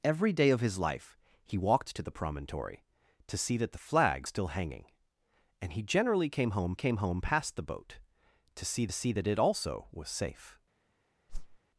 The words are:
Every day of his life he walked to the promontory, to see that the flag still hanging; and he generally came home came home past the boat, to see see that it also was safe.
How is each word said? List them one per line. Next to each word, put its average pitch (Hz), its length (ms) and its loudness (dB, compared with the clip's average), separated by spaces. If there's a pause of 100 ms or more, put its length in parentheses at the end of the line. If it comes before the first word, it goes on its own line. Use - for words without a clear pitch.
Every 165 300 4
day 147 160 6
of 127 120 6
his 101 180 2
life 76 360 -2 (280)
he - 160 -2
walked 104 360 2
to - 80 -6
the 78 100 -8
promontory, 71 720 -6 (420)
to 104 100 -6
see 120 200 0
that 113 160 -2
the - 120 -14
flag 90 440 2
still 95 220 -2
hanging; 76 440 -6 (720)
and 90 100 -8
he 101 120 -4
generally 190 440 2
came 127 240 0
home 92 240 0
came 120 240 0
home 92 240 0
past - 360 0
the 90 60 -6
boat, - 360 -10 (560)
to - 100 -10
see - 280 -2
see 123 220 -2
that 98 160 0
it 104 100 2
also 107 540 0
was 80 160 -12
safe. - 520 -8 (1200)